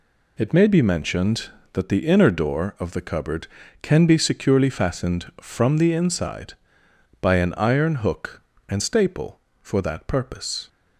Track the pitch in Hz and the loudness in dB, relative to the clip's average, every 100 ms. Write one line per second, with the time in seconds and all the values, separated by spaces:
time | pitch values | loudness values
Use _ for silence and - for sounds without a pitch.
0 | _ _ _ - 110 160 214 190 113 85 | _ _ _ -6 0 4 6 4 4 0
1 | 76 87 95 117 - - _ - - 98 | -2 -2 0 -2 -6 -20 _ -6 -2 -2
2 | 151 196 160 82 76 71 98 - 87 90 | 2 4 4 2 -2 -2 -6 -6 -8 -8
3 | - 80 73 82 - - - _ - 151 | -6 -6 -4 -8 -8 -20 -20 _ 2 4
4 | 170 160 - - - 135 135 - 90 - | 6 4 2 -2 2 2 2 0 -4 -2
5 | 90 87 - - - - 120 151 170 165 | -4 -4 -6 -20 -18 -2 0 2 0 0
6 | 175 - 90 53 - - _ _ _ _ | -2 -2 -8 -8 -16 -20 _ _ _ _
7 | _ _ 92 92 90 - 110 135 160 147 | _ _ 2 2 0 0 0 0 0 -2
8 | 101 78 - - _ _ - 98 - 226 | -2 -4 -10 -18 _ _ -6 -6 -2 0
9 | 185 180 53 - _ _ - 101 87 78 | 0 -4 -12 -14 _ _ -4 -2 -2 -8
10 | - 135 127 - - - - _ _ | -4 -4 -4 -12 -10 -12 -14 _ _